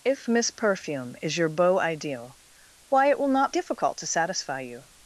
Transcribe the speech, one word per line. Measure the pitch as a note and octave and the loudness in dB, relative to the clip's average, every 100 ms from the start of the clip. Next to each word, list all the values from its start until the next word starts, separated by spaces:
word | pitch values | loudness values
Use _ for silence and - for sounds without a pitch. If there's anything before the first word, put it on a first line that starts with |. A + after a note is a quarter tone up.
If | B3 C4+ - | 0 -2 2
Miss | A#3 A#3 | 0 0
Perfume | - A3 F#3 - C#3+ B2 B2 | 0 0 0 -4 -6 -8 -8
is | E3 D#3 | -4 0
your | D#3+ | 0
beau | D#3 F3+ F#3 | 4 4 4
ideal, | E3 D#3 D3+ B2+ A#2+ - - - - - - | 0 -4 -8 -8 -12 -20 -20 -20 -20 -20 0
why | C4+ C#4 | 4 4
it | C#4 | 4
will | C#4 | 2
not | C4 C#4 | 2 2
difficult | E4+ - - C#3 - | -2 -4 -2 -2 -2
to | D#3+ | -4
satisfy | E3+ E3 - - C3+ | -2 -2 -4 -6 -8
you." | B2+ A#2+ C3+ - | -8 -14 -18 -20